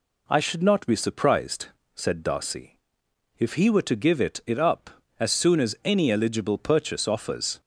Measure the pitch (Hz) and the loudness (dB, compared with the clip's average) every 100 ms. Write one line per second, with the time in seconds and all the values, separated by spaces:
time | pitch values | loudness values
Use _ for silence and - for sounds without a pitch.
0 | _ _ _ 143 - 165 190 202 - 107 | _ _ _ 0 0 0 2 2 0 0
1 | - - 147 98 64 - - _ _ - | -2 0 2 2 -2 -10 -12 _ _ -6
2 | - 85 80 71 - - 64 _ _ _ | -4 -2 -4 -4 -6 -10 -12 _ _ _
3 | _ _ _ _ 117 143 220 208 - 110 | _ _ _ _ -4 2 2 2 0 0
4 | 143 160 90 - - 117 160 - - - | 0 0 -2 -4 -6 0 0 -2 -8 -20
5 | _ _ 113 - 170 170 117 - - 202 | _ _ -2 2 2 4 2 -2 -2 2
6 | 147 104 113 113 104 101 - 156 - - | 2 2 0 -2 -2 -4 2 0 0 -4
7 | - 107 - - - - | -2 -2 -4 -6 -6 -8